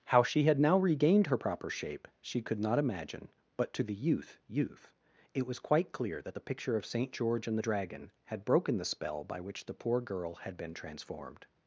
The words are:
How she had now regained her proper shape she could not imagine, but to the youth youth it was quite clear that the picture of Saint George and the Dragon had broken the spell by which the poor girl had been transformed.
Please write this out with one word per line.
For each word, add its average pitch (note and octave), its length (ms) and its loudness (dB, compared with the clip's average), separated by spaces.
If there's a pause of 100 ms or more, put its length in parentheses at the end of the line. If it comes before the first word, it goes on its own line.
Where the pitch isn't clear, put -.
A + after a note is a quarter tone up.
How B2 180 8
she D3 200 2
had D3 160 6
now D3+ 180 6
regained F3+ 500 4
her C#3 100 2
proper F#2 340 -4
shape D2 380 -8 (140)
she - 200 -4
could A2 180 -4
not G#2+ 200 2
imagine, G2 500 -4 (280)
but B2 160 0
to C3 100 -2
the G#2 120 -2
youth C3+ 520 -2
youth - 460 -4 (420)
it C3 100 -2
was B2 140 -6
quite E3+ 320 2
clear E2+ 300 -4
that F#2 160 -10
the - 140 -10
picture B2+ 280 -2
of G#2 80 0
Saint B2+ 280 -2
George A#2 360 -2
and A2 100 0
the A2 120 0
Dragon F2+ 440 -4 (140)
had G#2 180 -8
broken C#3 360 4
the F2 60 -4
spell D2+ 380 -4
by F2+ 160 -8
which F#2 260 -10
the F#2+ 140 -10
poor A#2+ 220 0
girl F2+ 320 -4
had F2+ 240 -10
been E2 160 -8
transformed. D2+ 720 -12 (220)